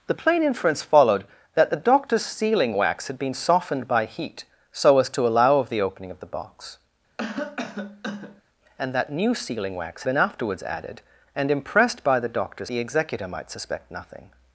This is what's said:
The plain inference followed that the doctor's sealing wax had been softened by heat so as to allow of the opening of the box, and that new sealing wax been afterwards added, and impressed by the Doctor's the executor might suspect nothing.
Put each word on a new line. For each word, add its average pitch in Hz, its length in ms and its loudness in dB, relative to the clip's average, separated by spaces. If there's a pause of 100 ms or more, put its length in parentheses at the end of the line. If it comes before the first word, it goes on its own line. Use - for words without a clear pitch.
The 247 80 0
plain 330 280 2
inference 233 380 0
followed 113 440 6 (280)
that 160 160 4
the 175 60 0
doctor's 233 500 2
sealing 196 480 0
wax 95 340 0
had 135 120 -8
been 135 140 -4
softened 156 540 0
by 113 180 0
heat - 400 -10 (260)
so 139 280 6
as 127 100 0
to 123 180 -2
allow 123 320 4
of 123 100 -2
the 110 120 -2
opening 95 300 -4
of 87 80 -14
the - 60 -12
box, - 540 -12 (2000)
and 131 160 -6
that 131 200 -2
new 202 200 0
sealing 98 440 -6
wax 85 280 -10
been 131 120 0
afterwards 139 460 -2
added, - 400 -10 (320)
and 139 160 -2
impressed 202 520 2
by 131 180 2
the 120 80 -4
Doctor's 101 420 -6
the 120 100 -4
executor 120 480 -4
might 90 240 -10
suspect - 400 -8
nothing. 85 400 -14 (240)